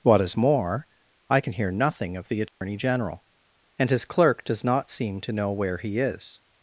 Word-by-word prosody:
"What 110 -5 +8
is 95 -1 +2
more, 135 +4 +2 0.4
I 135 0 +6
can 135 - -4
hear 100 -6 -2
nothing 100 -5 -1
of 90 +2 -11
the 115 - -2
Attorney 100 -1 -6
General, 110 -7 -2 0.5
and 130 -2 +2
his 125 -3 +3
clerk 175 -3 +4
does 115 -2 -2
not 125 +2 +1
seem 105 -6 -2
to 115 - -5
know 105 -1 -1
where 100 -3 -2
he 105 +5 -4
is. 130 -2 -2
110 Hz, 200 wpm, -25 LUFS, 100-130 Hz, 0.5 s, What